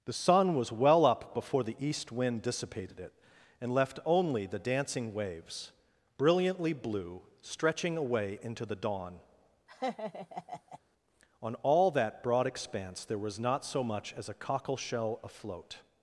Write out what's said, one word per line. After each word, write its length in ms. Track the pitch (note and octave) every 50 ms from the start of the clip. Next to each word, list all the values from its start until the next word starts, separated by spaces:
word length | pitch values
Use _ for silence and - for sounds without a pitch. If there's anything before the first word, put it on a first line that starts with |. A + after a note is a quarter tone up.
| _
The 80 | - A#2
sun 420 | - - - F3 F#3+ F#3+ F#3 E3
was 160 | C3+ A#2 -
well 340 | A#2+ A2 C3 C#3 D#3 E3+ D#3
up 280 | C3 A2+ - - - -
before 300 | A#2 - - - C3+ A#2+
the 120 | A2+ A2 -
east 320 | C3+ D3 C#3+ - - -
wind 300 | A2+ A#2+ B2+ B2 A#2+ A2
dissipated 580 | G2 B2 A#2 - A#2+ - - A2+ F#2+ F2+ - -
it, 140 | F2+ - _ _ _ - - - - _ _ _
and 120 | B2 A#2+
left 280 | B2 C3+ C3+ C3 - - -
only 440 | D#3+ E3+ F#3 F#3 D#3+ C3+ G#2+ G2
the 100 | F#2 G#2
dancing 560 | G2+ F2+ B2 B2+ C3+ C#3 - - C#3 A#2+ A2 G2
waves, 600 | G#2+ G#2 F#2+ E2+ D#2+ E2 - - - - - _ _ _ _ _ _ _ _ _
brilliantly 560 | - C3+ D#3 F3 F#3 F#3 F#3 F#3 F3+ E3 D#3+ D#3+
blue, 480 | B2+ A2 A#2 G#2 G2+ F2+ F2 F2+ F#2 - - _ _
stretching 560 | - - - - D#3+ D#3+ D#3+ - - F3 E3
away 420 | E3 D3 B2 A#2+ A2+ G#2 G2 G2+ G#2+
into 240 | - A#2 A#2 - A2+
the 100 | - G#2+
dawn. 440 | F#2+ G#2 A2 G2+ F#2+ F2+ F2+ F2+ E2+ - _ _ _ _ _ _ _ _ _ - - - C4 F#3 - G#3+ G3 - F3 F#3+ _ - F3+ - - - - _ _ - - _ _ _ _ _ _ _ _ - _ _ _
On 120 | - A2+ A#2+
all 340 | - - C3+ D3 E3+ F#3+ F#3+
that 320 | C#3+ C#3 A2+ G#2+ - -
broad 240 | - B2 A#2+ B2 B2+
expanse 580 | B2+ - - - - - G#2 F#2+ F#2 F2+ - -
there 140 | - A2+ G2+
was 200 | G#2 G#2+ F#2+ G#2+
not 240 | A#2 B2 C3 C#3+
so 200 | - - - C#3+
much 300 | B2+ A#2 G#2+ G2+ - - -
as 140 | B2 G#2+ -
a 60 | G2+
cockle 420 | _ - - C3+ C3+ - - C3+
shell 420 | - - - C3 A#2 A2+ A2 A#2 -
afloat. 560 | - G#2 - - - G#2 F#2 E2 - _ - - _ _ _ _